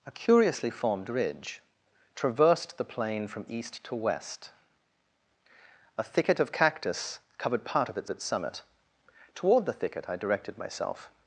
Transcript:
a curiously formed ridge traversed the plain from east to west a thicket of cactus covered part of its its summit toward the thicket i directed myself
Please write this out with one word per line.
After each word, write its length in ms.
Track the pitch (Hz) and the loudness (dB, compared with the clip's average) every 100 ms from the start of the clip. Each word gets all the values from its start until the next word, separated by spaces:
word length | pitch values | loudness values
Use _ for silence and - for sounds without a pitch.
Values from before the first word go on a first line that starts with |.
| - | -16
a 40 | |
curiously 580 | - - 233 214 135 120 | -4 6 6 6 2 -4
formed 400 | - 117 98 101 | -2 -2 -2 -2
ridge 520 | 123 92 73 69 - _ _ _ _ _ | 0 0 -2 -12 -16 _ _ _ _ _
traversed 640 | - 139 117 156 165 - - | -4 -2 4 6 6 0 -8
the 80 | |
plain 420 | 113 - 110 107 104 | -6 -4 -2 -2 -4
from 180 | 110 - | -8 -8
east 360 | 117 113 - | -8 -8 -14
to 120 | - | -8
west 560 | 120 110 85 - - - _ _ _ _ _ _ _ _ _ _ - - - _ - | -2 -2 -2 -6 -14 -16 _ _ _ _ _ _ _ _ _ _ -20 -20 -20 _ -6
a 60 | |
thicket 360 | 185 - 160 175 | 0 2 4 2
of 120 | 135 | 2
cactus 680 | - 156 - 95 87 - - _ - | 4 2 4 -4 -4 -6 -12 _ -6
covered 260 | - 120 | -2 -2
part 260 | - 151 123 | 0 0 0
of 80 | 104 | -4
its 140 | - | -6
its 140 | - | -8
summit 380 | - 104 76 - - _ _ _ _ - - | -2 -2 -2 -8 -18 _ _ _ _ -20 -20
toward 320 | - 185 247 | -2 4 4
the 80 | 165 | 4
thicket 360 | - 90 - - | -2 -4 -4 -6
i 60 | |
directed 420 | 90 101 101 - - | -4 0 0 -2 -10
myself 520 | - - 98 - - _ | -10 -4 -6 -6 -14 _